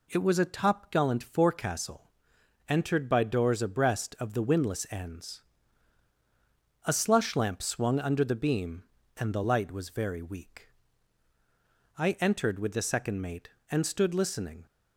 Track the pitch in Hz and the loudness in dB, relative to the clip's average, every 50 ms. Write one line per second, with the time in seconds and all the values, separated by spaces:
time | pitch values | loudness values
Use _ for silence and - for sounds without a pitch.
0 | _ _ - 180 185 190 180 175 180 180 - - - 202 202 - - _ - 165 | _ _ -4 0 2 2 4 4 2 0 0 2 2 2 2 2 -6 _ 0 2
1 | 147 135 120 120 - - - 160 165 170 160 - - 98 85 82 - - 80 - | 2 4 2 0 -2 -4 2 4 4 4 4 0 -6 -6 -4 -6 -8 -10 -10 -16
2 | _ _ _ _ _ _ _ _ _ _ _ _ _ - 147 160 160 - 175 160 | _ _ _ _ _ _ _ _ _ _ _ _ _ 0 0 2 2 2 0 -2
3 | 139 120 131 120 113 110 120 123 120 123 120 107 117 104 98 135 135 131 110 - | 2 2 4 4 4 4 2 2 4 4 2 0 -2 -4 0 2 2 2 2 0
4 | - - - - 123 110 107 123 110 120 156 170 143 104 90 - - - 107 95 | -4 -10 -8 -8 -8 -4 -4 -2 2 2 2 2 2 0 -2 -4 -6 -8 -8 -8
5 | 92 85 82 85 - - - - _ _ _ _ _ _ _ _ _ _ _ _ | -8 -8 -10 -12 -14 -16 -16 -18 _ _ _ _ _ _ _ _ _ _ _ _
6 | _ _ _ _ _ _ _ _ _ _ _ _ _ _ _ _ _ - 151 - | _ _ _ _ _ _ _ _ _ _ _ _ _ _ _ _ _ -2 -2 0
7 | - - 220 226 220 - - 143 113 104 92 - - - - - 120 120 131 143 | 4 4 4 4 4 2 0 0 0 0 -2 -4 -6 -8 -2 0 2 2 2 2
8 | 139 139 143 139 139 123 120 113 151 151 139 101 90 85 82 90 - _ _ _ | 2 0 2 2 2 0 0 0 0 0 0 0 -2 -6 -8 -12 -16 _ _ _
9 | _ _ _ - 117 110 101 104 98 110 123 117 101 85 90 98 90 - - 113 | _ _ _ -4 -4 -2 0 0 2 2 2 0 0 -4 -8 -10 -10 -8 -6 -4
10 | 110 101 90 85 85 82 98 90 82 - _ - - _ _ _ _ _ _ _ | -4 -4 -4 -6 -8 -8 -10 -10 -12 -16 _ -20 -20 _ _ _ _ _ _ _
11 | _ _ _ _ _ _ _ _ _ _ _ _ _ _ _ _ _ _ _ - | _ _ _ _ _ _ _ _ _ _ _ _ _ _ _ _ _ _ _ -2
12 | 156 185 - - 180 196 202 - - 113 98 98 104 107 - 117 - - - 120 | 0 0 0 2 0 0 2 2 0 -2 -2 0 -4 -2 -2 -2 -2 0 -2 -2
13 | - 120 101 95 92 87 85 85 _ - _ _ _ _ - 151 156 - - - | -2 -2 -4 -4 -4 -6 -8 -10 _ -18 _ _ _ _ -2 -2 -2 -2 0 0
14 | 196 185 175 185 190 185 - - 95 80 78 82 82 _ _ _ _ _ _ | 0 0 2 0 -2 -2 -2 -6 -8 -8 -10 -14 -20 _ _ _ _ _ _